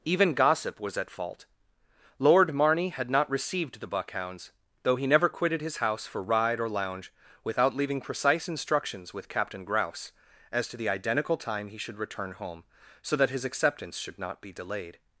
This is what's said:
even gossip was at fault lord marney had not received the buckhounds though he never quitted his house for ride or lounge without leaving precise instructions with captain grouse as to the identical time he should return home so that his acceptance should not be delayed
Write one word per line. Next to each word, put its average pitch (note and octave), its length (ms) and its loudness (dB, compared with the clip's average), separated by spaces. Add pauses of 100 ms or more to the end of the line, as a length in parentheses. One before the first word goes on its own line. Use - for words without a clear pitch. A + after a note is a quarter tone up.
even F3+ 300 4
gossip C3 460 2
was G2+ 180 -4
at G2 140 -4
fault - 340 -8 (720)
lord D#3 380 8
marney D#3 340 4
had C3 200 -4
not C#3 200 4
received C#3 500 -4
the A2 80 -8
buckhounds F#2 640 -6 (300)
though B2+ 140 4
he C3+ 100 -4
never D3+ 240 6
quitted D#3+ 320 0
his D#3 160 -8
house A2 300 -2
for G2+ 160 -6
ride A2+ 360 2
or A#2 100 -2
lounge F#2+ 440 -4 (300)
without B2 320 2
leaving C#3 260 -2
precise D3 460 0
instructions D3 680 -2
with G2 160 -8
captain G2+ 340 -4
grouse G2 480 -2 (400)
as A#2+ 160 -2
to - 100 -12
the A2+ 120 -2
identical A2+ 480 0
time G#2 320 -4
he G#2+ 80 -12
should G#2+ 220 -8
return G2+ 340 -4
home F2 300 -8 (380)
so - 140 0
that C3+ 140 4
his C3 160 -4
acceptance B2+ 520 -2
should - 220 -10
not F#2+ 220 -6
be G2+ 100 -12
delayed F2+ 460 -8 (220)